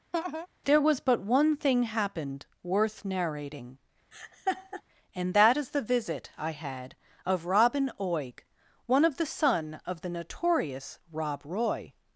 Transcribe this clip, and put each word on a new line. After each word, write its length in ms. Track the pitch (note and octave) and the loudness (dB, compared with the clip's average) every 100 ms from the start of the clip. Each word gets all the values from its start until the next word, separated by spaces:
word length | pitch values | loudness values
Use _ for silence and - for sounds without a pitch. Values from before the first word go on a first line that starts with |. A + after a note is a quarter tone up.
| _ E4 E4 D#4 F4 _ | _ -4 -4 -8 -12 _
There 160 | - D4+ | 4 6
was 180 | D4 C#4+ | 6 2
but 220 | - B3 | 2 0
one 360 | G3+ B3+ D4+ D4 | 2 4 4 2
thing 260 | C#4+ B3 | 2 2
happened 640 | A#3 A3 G3+ - C#3 C#3 - _ | 0 -2 -4 -4 -6 -6 -12 _
worth 420 | F3+ G3 G#3+ - | -2 2 0 -2
narrating; 720 | G3+ F#3+ E3+ D3 D3 D3 B2 C3+ _ _ _ - - - - F#4 - - _ _ _ | -4 -2 -2 -4 -8 -10 -12 -16 _ _ _ -20 -20 -4 -4 -4 -8 -16 _ _ _
and 220 | F#3 F3+ G3 | -4 0 6
that 200 | G#3+ C#4 | 6 4
is 140 | C#4 | -2
the 140 | C#4+ | -4
visit 480 | A3 B3 - C#3+ - - | 0 -2 0 -6 -8 -8
I 140 | D#3+ | -8
had 460 | D3 D3+ C3 C3 - _ _ - | -6 -8 -8 -12 -16 _ _ -2
of 180 | F#3 | -2
Robin 480 | E3+ G3 A#3+ C#4+ C4+ - | 2 4 4 2 -2 -2
Oig, 400 | F#3+ E3 C3 - _ _ _ _ - | -2 -2 -4 -12 _ _ _ _ 0
one 180 | C4 | 4
of 140 | D#4+ C4+ | 4 0
the 80 | D#4 | -6
son 560 | - D4 F3+ D#3 D#3 - | 0 2 2 -2 -8 -8
of 140 | E3+ | -6
the 80 | F3+ | -4
notorious 920 | F3 E3+ - F4 E4 D#3 C3+ - - _ | -6 -8 -2 0 2 0 -6 -10 -18 _
Rob 300 | D#3+ D3+ C#3+ | -6 -4 -4
Roy. 480 | C#3+ F#3+ A#3 B2+ E2 _ _ | -6 -2 -2 -2 -6 _ _